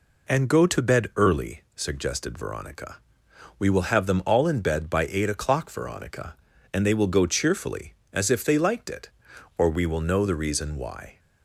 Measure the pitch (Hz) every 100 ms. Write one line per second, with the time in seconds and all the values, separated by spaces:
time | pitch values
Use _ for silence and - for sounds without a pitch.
0 | _ _ - 135 127 151 175 - 120 123
1 | 107 - 101 76 60 57 _ - - 69
2 | 67 64 - 57 52 53 50 - 50 -
3 | _ _ _ - - _ 98 95 87 113
4 | 98 92 95 113 165 135 87 78 78 80
5 | 78 98 104 101 - 143 - - 123 101
6 | - - - - _ _ _ 95 104 107
7 | 101 95 90 - 156 202 - - - _
8 | _ - 101 120 - 151 175 233 - -
9 | - _ _ - - - 85 80 85 80
10 | 80 95 101 80 78 73 76 73 58 50
11 | 50 _ _ _